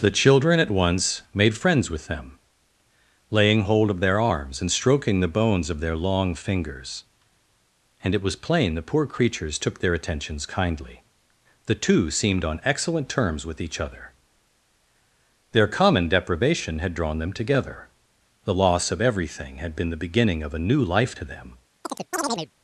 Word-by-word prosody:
The 100 -1 +3
children 135 +5 +6
at 160 - +3
once 90 -2 +1
made 105 +3 +4
friends 115 - +2
with 80 -1 -8
them, - - -10 0.9
laying 105 0 +5
hold 110 +1 +3
of 95 - -4
their 100 +2 +2
arms, 70 - -1
and 90 - -3
stroking 125 0 +2
the 90 -1 -1
bones 105 -7 +2
of 85 -4 -5
their 80 +1 -3
long 95 +2 -1
fingers; 75 -9 -6 1.0
and 95 +1 0
it 105 - -2
was 95 - -1
plain 160 - 0
the 80 - -5
poor 150 - 0
creatures 115 - -2
took - - -4
their 90 - +1
attentions 75 -2 -5
kindly. 80 -10 -5 0.6
The - - +1
two - - +2
seemed 95 -4 +1
on 80 -1 -4
excellent 145 +1 0
terms 80 -4 -2
with 80 -2 -10
each - - -7
other. - - -9 1.4
Their 105 -2 +5
common 180 - +4
deprivation 80 0 +1
had 85 +1 -4
drawn 80 -1 -3
them 80 +4 -5
together! 120 +5 -2 0.6
the - - -1
loss 90 -2 +3
of - - -3
everything 80 - -2
had 80 +2 -9
been 85 0 -3
the 85 +2 -7
beginning 90 -4 +1
of 75 0 -9
a 80 0 -5
new 135 +9 +3
life 120 - +1
to - - -11
them! - - -16
90 Hz, 165 wpm, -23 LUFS, 80-110 Hz, 1.4 s, children